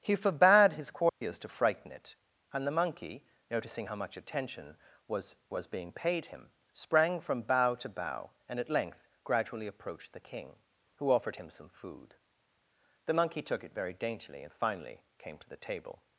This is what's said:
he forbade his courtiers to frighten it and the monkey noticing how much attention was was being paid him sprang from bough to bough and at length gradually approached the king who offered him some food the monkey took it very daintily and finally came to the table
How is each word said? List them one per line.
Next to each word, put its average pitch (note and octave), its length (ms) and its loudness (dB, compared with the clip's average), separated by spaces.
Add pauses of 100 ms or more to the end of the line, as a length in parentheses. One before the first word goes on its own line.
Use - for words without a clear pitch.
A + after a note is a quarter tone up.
he G#3 120 4
forbade F#3+ 580 8
his D3+ 160 -8
courtiers C3 500 0
to - 80 -10
frighten G#2 440 0
it - 240 -16 (360)
and C3+ 140 -2
the D3 120 2
monkey C#3 460 -2 (280)
noticing A2+ 360 -4
how G#2+ 100 -6
much G2+ 200 -8
attention F2+ 600 -8 (320)
was G2+ 280 -6 (140)
was F2+ 180 -6
being F2+ 240 -8
paid F3 340 -2
him - 220 -16 (240)
sprang D#3+ 480 2
from B2+ 220 -2
bough B2 340 4
to A#2 140 -10
bough D#2 400 -6 (180)
and A#2+ 100 -6
at B2 120 -4
length A2+ 380 -2 (180)
gradually A2+ 420 -2
approached - 460 -12
the F#2 120 -16
king E2+ 300 -12 (400)
who C#3 160 2
offered A2+ 240 2
him D#2+ 140 -12
some - 180 -18
food C2+ 480 -14 (920)
the D#3+ 80 0
monkey E3 280 2
took - 200 -4
it - 120 -16
very F#2 180 -4
daintily F#2 500 -6
and D2+ 120 -16
finally E2+ 480 -4 (160)
came D#2 200 -14
to - 120 -20
the - 80 -12
table - 440 -10 (160)